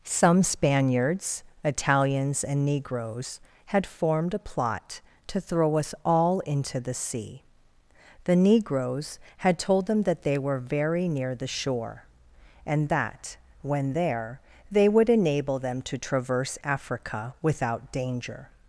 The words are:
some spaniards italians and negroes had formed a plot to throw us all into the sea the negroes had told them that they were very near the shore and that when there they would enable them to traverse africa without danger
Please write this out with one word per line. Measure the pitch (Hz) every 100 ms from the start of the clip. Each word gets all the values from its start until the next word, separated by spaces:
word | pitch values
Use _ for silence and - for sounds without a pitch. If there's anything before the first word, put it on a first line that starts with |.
some | - - 180 180
spaniards | 185 - 147 139 135 123 131 185 - - - _
italians | 151 - - 139 139 135 135 139
and | - 143
negroes | 143 143 135 123 113 117 127 - - _ -
had | 202
formed | 190 - 160 156 170
a | -
plot | - - 120 107 - - _ _ -
to | 196
throw | - 170 156 156
us | 147 -
all | - 165 170 185
into | - 143 139 131
the | 123
sea | 123 - 120 101 131 _ _ _ _ _ _ - -
the | -
negroes | 180 190 226 208 135 123 131 151 - - -
had | 185 170
told | - 190
them | 190 214
that | 190 165
they | 151 139
were | 139 135
very | 123 147 151 170 180
near | 143 127
the | 123 131
shore | - 139 123 110 107 - _ _ - - -
and | - 151 147
that | 156 113 - - - _ _
when | 139 143 135
there | 156 175 117 113 131 _ - -
they | 208 208
would | 214 226
enable | 226 165 143 143 135
them | 131 127
to | - 131
traverse | - 135 127 127 135 -
africa | 143 139 - 123 - 110 117 -
without | 160 - 123 117 -
danger | 139 127 123 123 113 - _